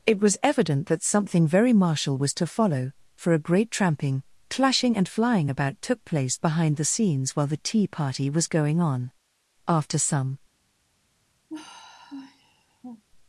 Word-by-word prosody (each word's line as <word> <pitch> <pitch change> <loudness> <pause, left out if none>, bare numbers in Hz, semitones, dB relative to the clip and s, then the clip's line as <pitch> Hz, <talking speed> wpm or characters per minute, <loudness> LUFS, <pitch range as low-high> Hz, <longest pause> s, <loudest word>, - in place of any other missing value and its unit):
It 220 -3 +4
was 210 -2 +4
evident 230 - +1
that 160 0 -1
something 200 -5 +2
very 215 +10 +4
martial 160 -8 +2
was 140 0 0
to 175 - -2
follow, 145 - -1 0.2
for 175 -3 0
a 165 - +3
great 180 +9 +1
tramping, 145 -10 -1 0.3
clashing, 255 -3 +2
and 185 -2 +1
flying 215 - 0
about 135 +1 -4
took 250 -2 -3
place 135 -7 -2
behind 160 -3 0
the 155 - -3
scenes 145 - 0
while 145 -2 -1
the 155 -1 -4
tea 210 -5 0
party 140 -3 -4
was 165 +2 +1
going 155 0 0
on. 130 -6 -2 0.6
After 160 -1 0
some 135 -2 0
165 Hz, 145 wpm, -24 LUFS, 140-205 Hz, 0.6 s, It